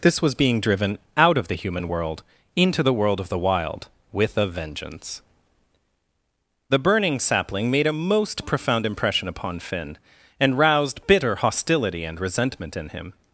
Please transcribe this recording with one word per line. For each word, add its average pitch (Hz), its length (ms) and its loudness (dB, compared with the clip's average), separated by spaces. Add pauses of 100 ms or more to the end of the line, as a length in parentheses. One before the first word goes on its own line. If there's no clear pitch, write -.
This - 200 4
was 139 140 2
being 123 240 2
driven 101 380 0 (180)
out 160 220 6
of 101 100 -4
the 90 80 -4
human 87 320 -4
world 85 380 -4 (320)
into 175 260 2
the 131 120 4
world 104 260 2
of 92 80 -8
the 95 100 -4
wild 87 500 -2 (240)
with 104 260 0
a 104 80 2
vengeance. 80 760 -10 (1500)
The 135 80 4
burning 175 420 2
sapling 104 500 0
made 143 160 2
a 156 60 2
most 196 540 -2
profound 117 400 0
impression 104 420 -2
upon 87 320 -6
Finn, 80 380 -8 (420)
and 135 180 2
roused 147 480 2
bitter 147 300 4
hostility 107 680 0
and 80 160 -8
resentment 95 560 -2
in 78 140 -6
him. - 240 -12 (200)